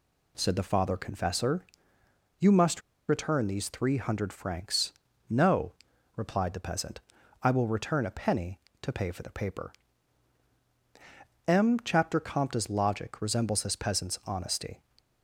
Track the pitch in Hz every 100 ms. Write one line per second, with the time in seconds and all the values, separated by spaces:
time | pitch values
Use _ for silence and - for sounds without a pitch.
0 | _ _ _ - - 95 92 98 92 92
1 | - 95 90 - 120 175 - _ _ _
2 | _ _ _ _ 185 190 170 - _ _
3 | - 147 - 151 101 98 - - 127 139
4 | - 107 101 - 98 85 98 - - _
5 | _ _ _ 117 185 120 78 - _ _
6 | _ - 95 98 90 92 - - - -
7 | _ _ _ _ 131 127 113 110 - 151
8 | 104 - - 135 87 95 _ _ - -
9 | 92 - - - 101 - - _ _ _
10 | _ _ _ _ _ _ _ _ _ -
11 | - - - _ - 180 226 240 - 165
12 | 170 160 - 143 135 120 - 104 101 101
13 | - - 107 117 110 104 104 - - 98
14 | 92 - - 95 90 - - - _ _
15 | _ _